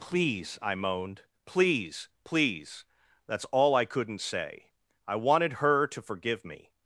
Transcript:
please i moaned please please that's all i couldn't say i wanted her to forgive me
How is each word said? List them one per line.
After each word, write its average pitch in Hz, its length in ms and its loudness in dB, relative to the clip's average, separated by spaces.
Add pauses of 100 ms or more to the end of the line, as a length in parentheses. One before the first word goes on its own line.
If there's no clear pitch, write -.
please 143 600 -2
i 101 140 -2
moaned 95 460 -4 (240)
please 156 640 0 (160)
please 113 580 -2 (440)
that's 110 180 -4
all 139 300 4
i 123 100 4
couldn't 113 340 -4
say - 520 -8 (360)
i 101 80 -2
wanted 147 380 2
her 147 340 2
to - 140 -10
forgive 110 420 -4
me - 280 -16 (140)